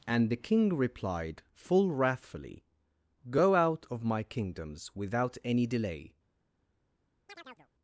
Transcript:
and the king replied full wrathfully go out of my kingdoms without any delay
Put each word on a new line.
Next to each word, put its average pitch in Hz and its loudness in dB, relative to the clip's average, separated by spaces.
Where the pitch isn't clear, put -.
and 117 2
the 120 2
king 214 2
replied 90 -4
full 185 2
wrathfully 127 -4
go 175 4
out 165 2
of 117 -6
my 110 0
kingdoms 82 -8
without 117 -2
any 120 2
delay 104 -4